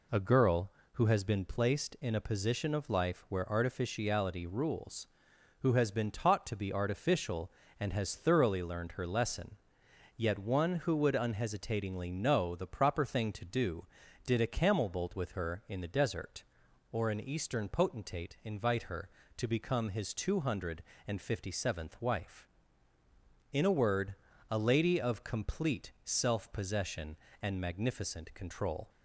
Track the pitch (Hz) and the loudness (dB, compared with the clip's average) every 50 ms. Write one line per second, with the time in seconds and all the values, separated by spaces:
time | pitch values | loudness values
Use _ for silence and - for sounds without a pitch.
0 | _ _ - 104 95 104 123 131 120 95 85 85 92 - _ - _ _ - - | _ _ -2 -2 4 6 8 8 8 8 6 4 0 -4 _ -20 _ _ 0 4
1 | 117 107 113 104 95 98 107 98 95 - - - 120 123 139 147 - - - - | 6 6 6 4 4 2 0 0 0 -2 0 2 2 2 2 0 -2 -8 -10 -6
2 | - 120 110 107 - - 110 98 92 110 123 - - 151 151 151 139 - 107 92 | -4 -2 -2 -2 0 -2 -2 0 2 0 0 0 0 0 -2 -2 -2 0 0 2
3 | 90 90 90 - - _ 101 92 92 - 104 110 120 127 - - 127 117 - - | 2 0 -2 -6 -8 _ -2 -2 -2 0 2 2 2 0 0 -2 -4 -4 -2 -2
4 | 107 104 104 107 98 92 85 90 85 85 92 113 151 160 113 - - - - - | 0 0 2 2 0 0 -2 -4 -6 -4 -4 -2 -2 -2 -2 -4 -6 -10 -12 -14
5 | - _ _ _ _ _ - _ - _ _ _ - 131 117 127 120 104 98 113 | -14 _ _ _ _ _ -20 _ -20 _ _ _ 2 4 4 4 4 4 2 -2
6 | 107 107 - - - 170 196 - - - 110 98 101 98 95 98 101 101 101 - | -2 -2 -4 2 4 4 4 4 0 -8 -6 -4 -4 -2 0 0 0 0 -2 -2
7 | - 160 180 - - - 92 82 85 - _ - - - - - 101 101 90 104 | 2 2 2 2 0 -2 -4 -4 -4 -6 _ -20 -20 -20 -8 -6 -4 -2 0 0
8 | 98 - - - - 160 175 165 135 110 98 92 87 85 85 85 87 82 - - | -2 -2 -4 -2 2 4 6 6 6 4 4 0 -2 -4 -4 -6 -6 -8 -6 -6
9 | 90 85 92 113 123 - - - 85 - - - _ _ _ _ _ _ - - | -6 -2 0 0 0 0 -2 -8 -10 -14 -16 -20 _ _ _ _ _ _ -20 -20
10 | - - _ - 110 110 101 98 95 110 127 143 160 175 180 165 - 175 160 151 | -20 -20 _ 0 2 2 2 0 0 0 2 2 2 2 0 -2 0 0 2 4
11 | 147 143 131 117 120 120 110 98 120 107 107 101 - - 113 104 95 95 92 90 | 4 4 4 2 0 0 0 -2 -2 -2 -4 -6 -4 -2 -2 -2 0 -2 -4 -4
12 | 87 87 90 92 104 135 147 113 90 87 87 85 92 - - - 135 143 - - | -4 -4 -4 0 2 4 4 4 2 0 -2 -6 -8 -10 0 2 2 2 4 0
13 | 139 - - 127 113 107 98 - - 90 - 127 123 95 80 - - _ - - | -2 0 0 0 0 0 -4 -6 -12 -4 -2 0 0 0 -2 -6 -10 _ -20 -20
14 | - - - - - - 123 113 117 - - - 165 196 208 165 120 95 87 90 | -20 -20 -20 -12 0 0 2 2 2 0 2 2 2 4 4 4 2 0 0 -2
15 | 87 87 - 98 90 - - 98 87 82 87 101 _ - 101 92 87 82 - 135 | -4 -2 -2 -4 -6 -4 -4 -4 -4 -4 -4 -6 _ -8 -6 -6 -6 -2 0 0
16 | 143 127 - 82 - - - - - _ _ _ _ _ _ _ _ _ - 113 | 0 0 0 -6 -10 -10 -14 -20 -20 _ _ _ _ _ _ _ _ _ -4 -2
17 | 113 110 107 107 - 131 143 160 - - - 113 104 98 - - 180 - - 113 | 0 0 0 -2 -4 -6 -6 -6 -4 -4 -4 -4 -4 -2 2 2 2 2 2 -8
18 | 101 - - 87 87 - - - _ 110 107 101 101 120 120 117 - - 87 85 | -10 -8 -8 -8 -8 -8 -12 -12 _ -8 -8 -2 0 0 0 0 -2 -6 -8 -8
19 | 92 - - - - _ - - - 110 117 110 - - 135 120 113 107 92 110 | -8 -12 -18 -20 -20 _ -6 -6 -2 0 0 -2 0 0 -2 0 0 -2 -4 -4
20 | 101 - - - - 185 202 190 135 131 107 98 87 85 82 82 - - - - | -6 -6 -6 -4 0 0 0 2 2 0 -2 -2 -2 -4 -6 -8 -12 -20 -20 -14
21 | - - 101 95 - - 117 - - 98 - - - 123 95 85 80 78 - - | -8 -6 -6 -6 -2 -4 -4 -2 -2 -8 -6 -2 -2 -2 -2 -2 -6 -10 -8 -4
22 | 113 123 117 85 - - - - - _ _ _ _ _ _ _ _ _ _ _ | -2 -2 -2 -2 -4 -10 -20 -20 -20 _ _ _ _ _ _ _ _ _ _ _
23 | _ _ _ - _ - - _ _ _ - 139 165 196 190 147 120 104 98 98 | _ _ _ -20 _ -20 -20 _ _ _ 0 2 2 4 4 4 4 4 4 2
24 | 98 98 98 _ _ _ - - - - 110 110 107 117 127 151 160 175 180 156 | 0 -2 -6 _ _ _ -20 -20 -8 -4 -2 0 4 4 4 6 4 4 2 2
25 | 107 123 117 - - - - 110 101 - - - 160 160 127 - - - - _ | 2 0 -2 -4 -4 -4 -4 -2 -2 -4 -4 -2 -2 -2 -2 -2 -6 -16 -20 _
26 | _ - - - - 123 117 104 - - - 110 98 92 104 104 92 - - - | _ -4 -2 0 2 2 0 0 -2 -8 -6 -6 -4 -2 0 -2 -2 -2 -4 -8
27 | 78 78 78 _ - - - - - 101 98 92 90 87 85 92 110 127 - - | -8 -8 -10 _ -16 -20 -14 -6 -4 -2 -2 0 -2 -2 -2 0 -2 -2 -2 -2
28 | 98 - - 82 78 - - - 98 85 - - 104 90 78 87 104 - _ _ | -6 -6 -6 -8 -12 -12 -12 -10 -10 -10 -6 -4 -2 -2 -2 -4 -8 -12 _ _